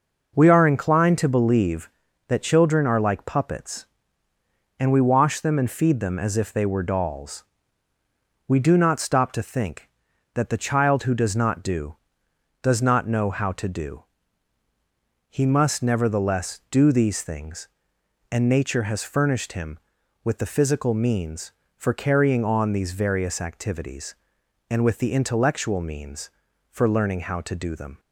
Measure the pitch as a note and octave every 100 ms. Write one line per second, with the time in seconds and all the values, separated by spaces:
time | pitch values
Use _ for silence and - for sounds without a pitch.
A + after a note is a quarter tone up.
0 | _ _ _ - E3 E3+ D#3+ C#3 - D#3+
1 | E3+ E3+ D3 B2+ A#2 A#2+ F#2 E2 - _
2 | _ _ _ B2 - D#3+ E3+ D#3 C#3 A#2
3 | G#2+ G2 - D3 - C#2+ - - - _
4 | _ _ _ _ _ _ _ _ C3 C3+
5 | B2+ B2+ D3 - D#3 D3+ B2 - D#3+ B2+
6 | G2+ F2+ G#2 G#2 G#2 G#2+ G2+ F#2+ F2 F#2+
7 | E2+ C#2+ C#2+ - _ _ _ _ _ _
8 | _ _ _ _ - C3+ C3+ F3 E3+ D#3+
9 | - C3+ B2+ - - C3 G2 C#2+ _ _
10 | _ _ _ - A2 A2 - C#3 C#3+ C#3
11 | C3 A#2+ A2+ G#2 A2+ F2 F#2+ E2+ D2 -
12 | _ _ _ _ _ _ C3 A#2 B2+ B2
13 | G#2+ A2+ G2+ F#2 G2 F#2 G2+ F2+ D2 D2
14 | _ _ _ _ _ _ _ _ _ _
15 | _ _ _ - C3+ C#3+ D3 - A#2+ A#2
16 | A#2 G#2 G2 F#2+ - - _ C3 D3 B2
17 | A2 F#2+ - D2+ D#2 E2+ - _ _ _
18 | _ _ _ A#2+ A#2+ C3 C3+ B2+ G#2 G#2+
19 | - C#3+ C#3+ B2 - F#2+ D#2 D2+ _ _
20 | _ _ A2+ G#2+ G#2 - C#3 D3 B2+ A2
21 | A#2+ G#2+ E2 D#2+ - _ _ _ - A#2
22 | C#3+ C#3 C#3+ B2 G#2+ A2 G#2+ G2+ F2+ F#2
23 | G2+ F#2+ F2+ - E2+ - A2 E2 C#2 C2+
24 | - - _ _ _ _ _ A#2 A#2 -
25 | A#2+ C3+ B2+ A2+ C3 - - F#2+ E2 D2
26 | D2 C#2+ - _ _ _ _ - A#2 A2
27 | G#2 F#2 E2+ F2 - F2+ F2+ D#2 C#2+ C#2+
28 | _